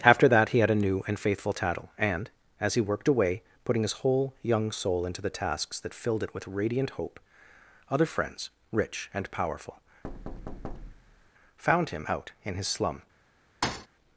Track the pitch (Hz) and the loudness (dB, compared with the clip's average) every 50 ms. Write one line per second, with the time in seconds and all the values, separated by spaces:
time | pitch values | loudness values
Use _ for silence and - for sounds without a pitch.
0 | - 120 120 - 151 131 117 110 107 - - 120 107 104 110 107 101 98 95 95 | 10 10 8 10 8 8 8 6 6 6 4 4 4 4 4 4 4 2 2 0
1 | - - 104 - - 107 101 - - 104 98 - - 90 85 - - - _ - | -2 -4 -6 -2 0 -2 -2 0 -2 -4 -4 0 0 -2 -2 -2 -6 -12 _ -2
2 | 107 104 90 82 117 - _ _ _ _ _ _ 107 104 - 123 107 95 104 - | -2 0 0 -4 -6 -10 _ _ _ _ _ _ -2 0 2 0 0 0 -2 0
3 | - 151 139 120 98 87 92 113 _ _ _ _ _ - 120 117 110 104 - - | 2 2 4 4 4 2 0 -4 _ _ _ _ _ 0 0 2 0 0 -2 -2
4 | - 135 131 131 135 135 - _ - 113 117 110 110 107 101 - - 101 90 90 | 0 0 2 2 0 -2 -6 _ 0 0 2 2 0 -2 -4 -4 -2 0 0 0
5 | 87 90 90 95 98 95 - - 98 85 76 - - _ - - - 107 - - | -2 -4 -6 -4 -6 -6 -4 -2 -4 -4 -2 -4 -6 _ -10 -12 -12 -12 -14 -6
6 | - 120 110 107 101 - - 117 - - 95 98 104 113 117 127 135 131 - - | -4 -2 -2 -2 -4 -6 -8 -10 -10 -6 -4 -2 -2 0 0 -2 -2 -4 -4 -8
7 | 82 - _ - _ _ _ - - - - - - - - - _ _ 135 143 | -10 -10 _ -18 _ _ _ -20 -20 -20 -20 -20 -20 -20 -20 -20 _ _ 2 2
8 | 160 156 - - 78 69 - - - - _ _ _ _ - 110 92 - - - | 2 2 0 -4 -4 -4 -6 -12 -14 -14 _ _ _ _ 0 0 0 0 -4 -12
9 | - - - 101 95 - - - 92 82 71 - - - - - _ _ _ _ | -12 -8 -6 -8 -6 -6 -4 -4 -2 -2 -4 -6 -10 -16 -16 -18 _ _ _ _
10 | _ - - - - - - - - - - - - - - - - - - - | _ -12 -12 -10 -10 -10 -12 -10 -10 -12 -12 -10 -10 -10 -10 -10 -12 -16 -18 -20
11 | _ _ _ _ _ _ _ _ _ _ _ - - - 156 175 170 - - 78 | _ _ _ _ _ _ _ _ _ _ _ -4 0 2 2 2 2 -2 -4 -8
12 | 80 - 92 73 - - - _ _ 107 90 95 95 - - - 107 87 71 71 | -4 -4 -4 -4 -4 -12 -20 _ _ -6 -6 -4 -4 -6 -2 -2 -2 -2 -2 -6
13 | - _ _ _ _ _ _ _ _ _ _ _ - - - - - _ _ _ | -14 _ _ _ _ _ _ _ _ _ _ _ -6 -4 -4 -8 -14 _ _ _
14 | _ _ _ | _ _ _